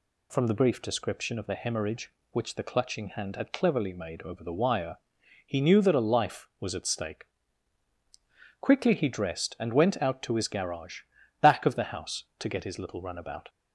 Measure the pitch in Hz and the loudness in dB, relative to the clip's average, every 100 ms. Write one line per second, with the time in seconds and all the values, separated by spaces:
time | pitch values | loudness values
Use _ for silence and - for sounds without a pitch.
0 | _ _ _ - 120 107 127 - - - | _ _ _ 0 0 4 2 2 -6 -4
1 | - 98 - 117 101 98 120 113 104 117 | -4 -4 -6 -6 -6 -6 -2 -2 -2 -4
2 | - _ _ 117 - - - 123 - - | -10 _ _ -4 -4 -8 -2 -2 -2 -8
3 | 104 - 98 101 110 - 180 131 98 90 | -8 -8 -8 -6 -8 0 2 2 -2 -6
4 | 82 82 - 87 82 87 127 110 82 - | -10 -10 -10 -10 -8 -2 0 0 -2 -10
5 | _ _ _ - _ 135 147 208 196 147 | _ _ _ -20 _ 0 6 6 6 4
6 | 110 120 101 - - _ 98 92 - - | 4 2 2 -6 -20 _ -6 -4 -4 -6
7 | 80 78 - _ _ _ _ _ _ _ | -6 -10 -20 _ _ _ _ _ _ _
8 | _ _ _ _ - _ - 269 247 190 | _ _ _ _ -20 _ 4 4 6 2
9 | 143 - 95 - - - 117 120 180 - | 0 0 -4 -2 -8 -4 2 4 4 4
10 | 135 127 - 113 107 104 90 85 82 - | -2 -2 -2 -2 0 -4 -4 -6 -10 -16
11 | _ _ _ _ 151 - 143 127 110 87 | _ _ _ _ 6 6 0 0 -6 -6
12 | - - - _ 117 95 101 90 92 92 | -8 -10 -12 _ -6 -4 -6 -8 -8 -8
13 | 92 87 80 73 - _ _ | -8 -10 -10 -12 -14 _ _